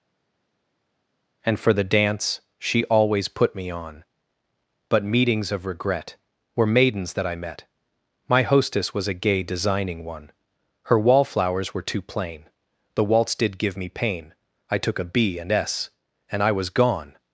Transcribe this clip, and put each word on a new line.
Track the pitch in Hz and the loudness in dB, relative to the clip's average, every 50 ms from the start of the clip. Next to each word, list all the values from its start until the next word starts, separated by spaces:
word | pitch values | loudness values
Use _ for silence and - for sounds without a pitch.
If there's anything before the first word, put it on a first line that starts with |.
| _ _ _ _ _ _ _ _ _ _ _ _ _ _ _ _ _ _ _ _ _ _ _ _ _ _ _ _ _ | _ _ _ _ _ _ _ _ _ _ _ _ _ _ _ _ _ _ _ _ _ _ _ _ _ _ _ _ _
And | 113 110 - | -2 -2 2
for | - 117 107 | 2 2 2
the | 104 98 | 2 2
dance | 95 - 104 104 104 104 104 - - - - _ _ _ _ | 2 4 4 4 4 0 -2 -4 -6 -6 -8 _ _ _ _
she | - - - 117 113 | -8 -2 0 0 2
always | - 113 110 107 107 107 101 98 | 4 4 4 4 4 2 -2 -2
put | - _ - 123 - - | -4 _ 0 0 0 0
me | 98 92 90 | -6 -8 -8
on, | 85 85 85 80 78 78 - _ _ _ _ _ _ _ _ _ _ _ _ _ _ _ _ _ | -8 -8 -10 -12 -14 -18 -20 _ _ _ _ _ _ _ _ _ _ _ _ _ _ _ _ _
But | - 107 98 | 0 0 0
meetings | 104 110 123 127 120 113 107 101 - | 2 0 2 2 2 0 -2 -2 -4
of | 104 95 87 | -6 -6 -6
regret, | 95 87 82 - 98 92 82 - - - _ _ _ _ _ _ _ _ | -8 -8 -4 -4 -4 -4 -4 -6 -12 -20 _ _ _ _ _ _ _ _
Were | - 113 | 0 2
maidens | 107 110 123 131 131 107 98 92 85 - | 4 6 6 4 4 2 -2 -6 -6 -6
that | 101 92 | -4 -4
I | 90 87 | -4 -6
met, | 85 87 85 78 - - _ _ _ _ _ _ _ _ _ _ _ _ | -6 -8 -10 -10 -12 -18 _ _ _ _ _ _ _ _ _ _ _ _
My | - 127 127 120 | 2 2 2 4
hostess | 98 139 143 131 - - 104 92 - - | 4 4 2 2 2 -2 -4 -4 -2 -4
was | 104 92 | -4 -4
a | 101 92 | -4 -6
gay | 90 - 107 98 95 90 | -2 0 0 0 0 0
designing | - 95 85 90 101 95 101 98 92 85 82 82 | -4 -6 -2 -2 0 0 0 -2 -4 -6 -8 -10
one, | 82 80 76 76 73 _ _ _ _ _ _ _ _ _ _ _ | -10 -10 -12 -14 -18 _ _ _ _ _ _ _ _ _ _ _
Her | - 120 110 | 2 2 4
wallflowers | 107 120 127 139 139 - - 107 90 92 92 95 95 - - | 6 6 6 6 4 2 -2 -2 0 0 -2 -4 -6 -6 -8
were | 95 | -8
too | 87 - - 104 | -8 -6 -6 -6
plain, | - - - 107 95 85 82 76 80 _ _ _ _ _ _ _ _ _ _ | -8 -6 -8 -8 -6 -6 -10 -14 -18 _ _ _ _ _ _ _ _ _ _
The | - 107 | -2 2
waltz | 101 113 113 113 - - | 4 4 2 2 0 0
did | - 117 104 95 | 0 -2 -2 0
give | 90 110 101 90 | -2 -4 -4 -4
me | 98 92 90 | -4 -8 -8
pain, | _ - 120 110 95 85 78 78 _ _ _ _ _ _ _ _ | _ -4 -4 -4 -4 -6 -10 -16 _ _ _ _ _ _ _ _
I | 107 104 | -4 -2
took | - 117 104 - | -2 -2 -2 -4
a | 90 | -6
B. | 87 - 123 117 101 87 85 | -2 0 0 0 0 -2 -4
and | 85 92 | -2 0
S. | 110 101 82 - - - - - _ _ _ _ _ _ _ _ | 0 0 0 -2 -6 -8 -8 -10 _ _ _ _ _ _ _ _
and | - 101 101 | -2 0 2
I | 110 | 2
was | 107 95 95 92 | 2 0 -2 -2
gone! | _ - 123 123 101 82 76 71 - _ _ _ | _ 2 2 2 2 -2 -6 -12 -20 _ _ _